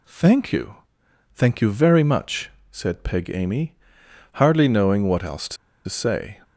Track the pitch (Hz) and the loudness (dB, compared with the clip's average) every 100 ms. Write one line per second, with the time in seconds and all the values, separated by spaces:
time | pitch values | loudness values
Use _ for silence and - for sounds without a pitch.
0 | _ - 170 269 - 73 60 - _ _ | _ 2 4 4 0 -6 -6 -16 _ _
1 | _ _ _ - 123 - 110 101 165 170 | _ _ _ 0 0 2 -2 2 4 4
2 | 147 123 - - - _ _ - 92 87 | 2 -2 -4 -12 -12 _ _ -8 -6 -6
3 | - 92 87 92 92 117 160 _ _ _ | -4 -6 -6 -6 -4 -4 -6 _ _ _
4 | _ - _ - 147 156 143 110 98 101 | _ -20 _ 0 2 4 2 4 2 2
5 | 101 87 90 76 - - _ _ - - | 0 -2 -4 -10 -12 -14 _ _ -14 -6
6 | 117 101 - - _ | -4 -4 -8 -18 _